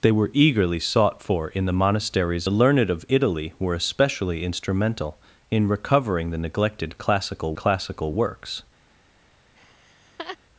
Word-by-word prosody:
They 110 Hz, -, +6 dB
were 110 Hz, -1 st, +2 dB
eagerly 110 Hz, -, +4 dB
sought 85 Hz, -, +2 dB
for 80 Hz, -1 st, -2 dB
in 95 Hz, 0 st, -3 dB
the 90 Hz, -, -1 dB
monasteries 95 Hz, -2 st, 0 dB
the 95 Hz, -, -1 dB
learned 120 Hz, +2 st, +4 dB
of 85 Hz, -3 st, -3 dB
Italy 90 Hz, -, +1 dB
were 90 Hz, -2 st, -1 dB
especially 90 Hz, -, 0 dB
instrumental 95 Hz, -2 st, -3 dB, 0.3 s
in 105 Hz, -2 st, +2 dB
recovering 105 Hz, -6 st, +1 dB
the 80 Hz, -, -5 dB
neglected 85 Hz, 0 st, -3 dB
classical 95 Hz, -6 st, -2 dB
classical 80 Hz, -4 st, -2 dB
works. -, -, -4 dB
95 Hz, 125 wpm, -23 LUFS, 85-110 Hz, 0.3 s, They